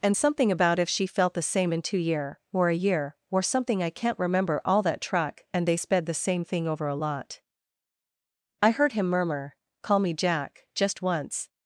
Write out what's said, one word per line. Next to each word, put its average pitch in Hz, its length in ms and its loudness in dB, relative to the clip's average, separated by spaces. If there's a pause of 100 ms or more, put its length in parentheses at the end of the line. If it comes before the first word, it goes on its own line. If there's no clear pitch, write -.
And 202 140 2
something 294 360 2
about 170 280 4
if 175 100 2
she - 180 -2
felt 180 260 0
the 170 80 -4
same 180 320 0
in 165 80 -2
two - 160 -4
year, 156 420 -2 (140)
or 180 160 2
a 170 60 2
year, 170 420 -2 (140)
or 185 120 2
something 233 400 0
I 170 60 0
can't 233 280 -4
remember 180 480 2
all 196 180 4
that 170 180 -2
truck - 420 -2 (100)
and 175 140 0
they 170 100 2
sped 175 300 0
the 165 80 -4
same 175 320 -2
thing 165 220 -4
over 156 200 -2
a 143 80 -2
lot. 147 460 -6 (1200)
I 220 100 6
heard 285 220 0
him 208 140 0
murmur: 165 480 -2 (280)
"Call 202 160 2
me 185 140 0
Jack, 160 600 -4
just - 260 -2
once." 170 480 -4 (160)